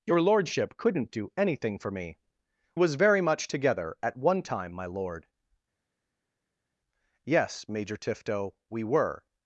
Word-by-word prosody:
Your 170 Hz, -, +5 dB
Lordship 200 Hz, -1 st, +3 dB
couldn't 230 Hz, 0 st, 0 dB
do 110 Hz, -3 st, -6 dB
anything 140 Hz, -, 0 dB
for 105 Hz, -, -6 dB
me? 90 Hz, -5 st, -8 dB, 0.6 s
Was 170 Hz, -4 st, +3 dB
very 200 Hz, +2 st, +7 dB
much 155 Hz, -2 st, +1 dB
together 135 Hz, -, 0 dB
at 115 Hz, +2 st, -2 dB
one 180 Hz, +8 st, +3 dB
time, 90 Hz, -, -6 dB
my 90 Hz, +1 st, -8 dB
Lord." 90 Hz, -3 st, -7 dB, 2.0 s
"Yes, -, -, +1 dB
Major 105 Hz, 0 st, -5 dB
Tifto, 100 Hz, -1 st, -5 dB
we 110 Hz, 0 st, -5 dB
were." 110 Hz, -, +1 dB
115 Hz, 135 wpm, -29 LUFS, -, 2.0 s, very